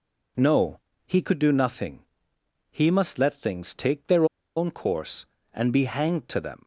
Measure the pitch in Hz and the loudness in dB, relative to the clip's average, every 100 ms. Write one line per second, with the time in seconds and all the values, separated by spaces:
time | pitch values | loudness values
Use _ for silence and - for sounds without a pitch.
0 | _ _ _ - 139 143 85 78 _ _ | _ _ _ 0 2 4 0 -4 _ _
1 | _ 180 139 160 147 139 131 - 87 65 | _ -2 0 0 2 2 0 -2 -8 -8
2 | _ _ _ _ _ _ _ - 156 185 | _ _ _ _ _ _ _ 0 2 2
3 | 185 - 139 - 110 90 87 - 127 147 | 0 0 -2 0 -6 -6 -10 -4 -2 -2
4 | - 175 160 _ _ 160 175 - 101 82 | 2 2 2 _ _ -4 -4 -4 -4 -4
5 | 76 - - _ _ - 123 135 127 131 | -6 -12 -14 _ _ -2 0 2 0 -2
6 | 156 175 - 101 78 62 | -2 -2 -4 -6 -6 -12